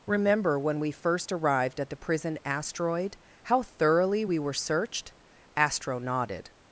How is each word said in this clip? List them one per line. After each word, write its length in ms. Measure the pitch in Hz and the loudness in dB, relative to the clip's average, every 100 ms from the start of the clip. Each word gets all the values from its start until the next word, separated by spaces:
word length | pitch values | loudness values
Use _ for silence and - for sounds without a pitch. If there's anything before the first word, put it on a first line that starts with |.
| - | 0
"Remember 520 | 208 202 214 185 143 | 2 4 4 2 2
when 200 | 147 151 | 0 0
we 120 | 151 | -2
first 400 | 143 170 175 - | -2 -2 0 -2
arrived 480 | 175 156 135 127 - | 0 2 2 0 -2
at 100 | 139 | -6
the 60 | |
prison 440 | 143 - 160 165 156 | -6 -2 -2 -2 -6
asteroid? 720 | 143 139 - - 170 170 196 - - - | -4 -4 -6 -4 -2 -2 -4 -8 -20 -20
How 200 | - 254 | 0 0
thoroughly 640 | - - 156 165 185 208 | 0 2 4 6 4 0
we 160 | 214 165 | 0 -2
were 140 | 143 | -2
searched?" 600 | 135 - 156 226 - - - _ - - - | -4 -2 -2 -2 -8 -12 -20 _ -20 -8 0
Astro 440 | 147 - - 123 | 0 0 -6 -4
nodded. 520 | 123 127 117 87 - _ _ | -2 -2 -2 -6 -12 _ _